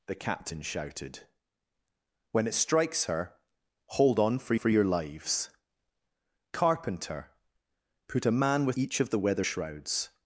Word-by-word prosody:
the - - -5
captain 80 -2 -6
shouted. - - -8 1.0
"When 110 0 +2
it - - -2
strikes 160 +1 +3
her, 85 +2 -4 0.6
hold 135 -3 +6
on 110 +4 +3
for 120 -3 -1
for 115 0 +2
your 110 -2 +5
lives. 80 -4 -1 1.0
Carpenter, 165 - -1 0.8
put 125 - -2
a 115 - +5
man 140 +4 +3
with 130 -1 -1
each 130 +2 -1
of 135 -3 0
the 110 - +1
weather 100 -1 +1
shrouds. 75 -5 -3
115 Hz, 135 wpm, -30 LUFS, 90-135 Hz, 1.0 s, hold